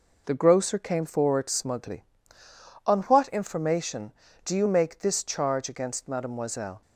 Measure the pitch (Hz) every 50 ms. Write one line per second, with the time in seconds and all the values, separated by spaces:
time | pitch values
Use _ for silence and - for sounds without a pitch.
0 | _ _ _ _ _ - 143 131 - 165 175 190 190 - - 196 - - 185 165
1 | 165 - - 156 147 143 139 135 135 - - - - 131 123 117 - - 95 85
2 | _ _ _ _ _ _ - - - - - - - - - - _ - 208 196
3 | 185 - 254 277 269 - - 208 202 - - 165 156 156 165 175 160 - - 117
4 | 104 107 _ _ _ - - _ _ - 180 190 208 208 190 175 165 160 - _
5 | - 202 185 - - - - - 147 139 135 135 131 - 127 - 131 127 120 -
6 | _ - 135 127 127 120 120 120 117 113 - 123 107 98 92 95 _ _ _